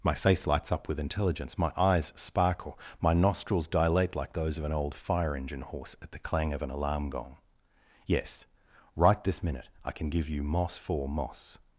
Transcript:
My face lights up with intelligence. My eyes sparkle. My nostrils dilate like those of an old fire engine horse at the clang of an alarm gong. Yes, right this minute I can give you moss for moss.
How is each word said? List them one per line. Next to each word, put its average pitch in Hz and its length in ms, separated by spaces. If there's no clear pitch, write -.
My 78 120
face - 320
lights 73 240
up - 160
with 73 120
intelligence. 80 580
My 82 200
eyes 90 380
sparkle. - 640
My 82 140
nostrils 90 540
dilate 85 480
like 69 180
those 80 260
of 78 60
an 76 80
old 73 220
fire 85 420
engine 67 260
horse - 400
at - 100
the - 80
clang 78 340
of 73 80
an 69 80
alarm 71 400
gong. 65 280
Yes, - 400
right 95 280
this - 200
minute 71 260
I - 60
can 78 180
give 76 200
you 73 140
moss 82 340
for 71 300
moss. - 520